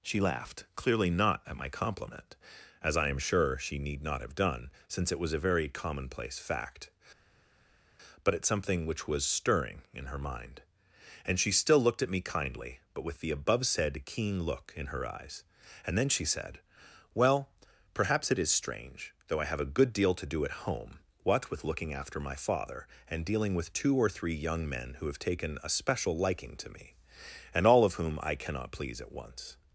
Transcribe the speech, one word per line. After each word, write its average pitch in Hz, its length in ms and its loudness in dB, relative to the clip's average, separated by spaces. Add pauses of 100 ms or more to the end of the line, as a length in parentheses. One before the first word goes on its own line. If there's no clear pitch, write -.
She - 180 -2
laughed, - 460 -2 (100)
clearly 110 340 4
not 92 360 4
at 71 120 -10
my 65 120 -8
compliment - 680 -6 (460)
(as 78 160 2
I 73 120 4
am 69 100 0
sure 71 400 4
she - 180 -6
need 71 240 -4
not 76 200 -4
have - 120 -10
done, 65 380 0 (160)
since 90 240 -2
it 80 80 -2
was 80 120 0
a 78 160 0
very 82 220 2
commonplace 67 680 -6
fact), - 500 -6 (1300)
but 95 100 4
at 85 120 -4
something 95 400 2
which 80 200 -4
was 73 200 0
stirring 65 560 0 (100)
in 65 140 -10
her 69 120 -6
mind; 62 440 -8 (640)
and 92 120 2
she 104 140 0
still 151 280 6
looked 117 220 4
at 127 60 0
me 92 140 0
kindly, 64 580 -6 (140)
but 71 80 -6
with 78 180 -6
the 80 120 -2
above 107 340 2
said 73 400 0
keen 101 380 -2
look - 340 -6
in 76 80 -6
her 69 200 -6
eyes, - 380 -12 (420)
and 87 120 2
then 135 100 4
she - 160 2
said: - 380 -4 (520)
"Well, 135 360 6 (420)
perhaps 143 380 2
it - 80 4
is 80 140 2
strange, - 600 -4 (140)
though 78 140 0
I 73 100 -2
have 73 100 -2
a 69 120 0
good 123 200 6
deal 95 220 4
to - 120 -6
do 73 180 0
at - 240 -6
home, 57 320 -6 (240)
what 107 260 2
with - 140 -6
looking 78 300 -4
after 71 260 -6
my 69 160 -6
father, 67 500 -4 (240)
and 80 160 -4
dealing 104 300 0
with 82 160 -2
two 139 240 2
or 120 120 6
three 85 280 -2
young 80 320 -2
men 62 320 -6
who 80 60 -4
have 73 120 -4
taken 85 460 -4
a 76 40 -8
special - 480 0
liking 87 420 -2
to - 120 -12
me, - 240 -20 (580)
and 90 140 4
all 120 180 12
of 95 100 4
whom 78 280 -2
I 76 140 -2
cannot 67 340 -6
please 60 300 -8
at 50 100 -14
once. - 460 -12 (180)